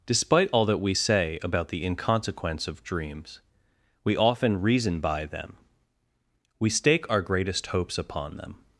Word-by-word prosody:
Despite 155 +10 +4
all 115 -2 +4
that 105 -3 +1
we 95 -1 0
say 95 -5 +2
about 85 -3 -2
the - - -5
inconsequence 90 -3 -2
of - - -10
dreams, 75 -3 -8 0.6
we 105 -1 +1
often 115 -2 +3
reason 105 -5 +1
by 75 -1 -2
them. 75 - -11 1.0
We 110 - +2
stake 150 +9 +3
our 105 -2 +2
greatest 95 +1 -2
hopes 90 -2 -3
upon - - -7
them. - - -16
95 Hz, 150 wpm, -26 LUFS, 85-115 Hz, 1.0 s, Despite